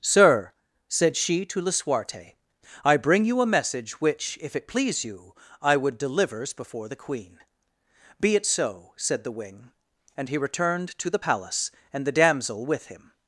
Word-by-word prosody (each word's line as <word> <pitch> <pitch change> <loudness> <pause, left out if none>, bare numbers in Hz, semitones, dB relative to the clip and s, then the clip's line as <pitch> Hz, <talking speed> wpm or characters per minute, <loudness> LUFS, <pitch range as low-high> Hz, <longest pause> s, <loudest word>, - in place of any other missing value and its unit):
Sir, - - +7 0.4
said 165 -2 +3
she 175 +2 +1
to 190 -1 -4
Lisuarte, 185 0 -2 0.5
I 145 +1 +6
bring 170 +9 +4
you 240 +3 +1
a 250 - +4
message 130 - -1
which, 155 -1 -1
if 150 -3 -10
it - - -5
please 245 - -1
you, 95 -3 -15 0.3
I 145 0 +5
would 140 -3 -2
delivers 140 - -2
before 115 -2 -11
the - - -9
queen. 110 - -10 0.8
Be 210 +1 +3
it 205 - +2
so, 90 - -1
said - - -1
the - - -7
wing, 115 +1 -14 0.5
and 135 -2 -6
he 150 - -2
returned 175 +5 -2
to 175 - -3
the 210 - -1
palace, 95 - -1 0.2
and 140 0 -6
the - - +2
damsel 140 -8 +3
with 150 -2 -3
him. - - -20
145 Hz, 170 wpm, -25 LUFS, 120-175 Hz, 0.8 s, Sir